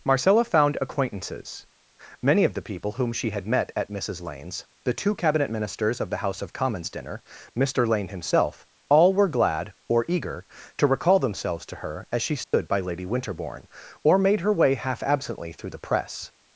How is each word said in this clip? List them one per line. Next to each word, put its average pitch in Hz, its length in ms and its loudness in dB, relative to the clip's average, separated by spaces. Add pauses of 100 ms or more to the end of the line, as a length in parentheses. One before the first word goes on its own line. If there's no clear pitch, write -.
Marcella 190 400 4
found 147 380 2
acquaintances. - 840 -6 (560)
Many 165 200 4
of 110 120 0
the 98 80 -4
people 104 300 -6
whom 120 200 -2
she - 160 -4
had 98 160 -6
met 113 300 0
at 104 160 -2
Missus 98 280 -6
Lane's, 80 460 -10 (180)
the 123 120 0
two 208 180 0
Cabinet 151 380 0
Ministers 110 500 -2
of 101 80 -4
the 95 160 -4
House 98 160 -4
of - 120 -10
Commons 107 360 -4
dinner, 76 320 -10 (320)
Mister 127 320 0
Lane 104 220 0
himself 95 580 0 (240)
all 170 240 8
were 196 140 4
glad 95 480 0 (120)
or 117 200 4
eager 92 400 -4 (300)
to 147 100 4
recall 170 320 4
themselves 98 480 -2
to - 80 -12
her 85 360 -8
as 117 120 0
she 151 120 -2
stood 107 320 -2
by 101 120 2
Lady 90 260 -4
Winterbourne, 87 600 -6 (360)
or 165 140 6
made 196 220 4
her 185 120 2
way 160 220 4
half 127 300 -4
absently 123 480 -2
through - 180 -10
the - 80 -10
press. - 540 -4 (240)